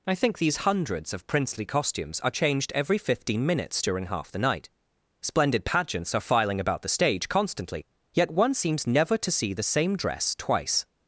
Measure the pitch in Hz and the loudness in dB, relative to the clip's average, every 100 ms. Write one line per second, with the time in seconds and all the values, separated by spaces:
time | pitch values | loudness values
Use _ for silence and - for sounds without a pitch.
0 | - 190 240 - 160 - 196 202 135 85 | -2 2 2 4 0 2 2 2 0 -4
1 | 80 92 - 147 135 - 104 147 139 - | -4 -10 0 0 0 -4 -2 -2 -2 -4
2 | 76 - 127 - 151 139 - 143 143 208 | -6 -4 -4 0 0 0 -2 -2 0 0
3 | - 120 - 107 143 165 87 - - 92 | 0 0 0 0 2 0 -2 -2 -2 -2
4 | 90 90 - - 131 92 - _ _ _ | -2 -6 -6 -2 0 -2 -8 _ _ _
5 | _ _ - - 143 120 - 175 170 87 | _ _ -2 2 4 2 2 -2 0 -6
6 | 87 110 - 117 104 98 92 85 92 - | -2 -4 2 2 2 0 0 -2 -4 2
7 | 143 92 - 190 208 - 92 82 - _ | 2 2 0 0 0 -4 -8 -8 -10 _
8 | _ - 170 165 247 269 165 156 - 127 | _ 2 2 2 2 2 0 0 2 4
9 | 165 220 - - 104 95 104 151 170 196 | 4 0 0 -2 -2 -2 -2 0 0 0
10 | 101 69 - - - 107 71 - - _ | -2 -2 -4 -4 0 0 0 -4 -4 _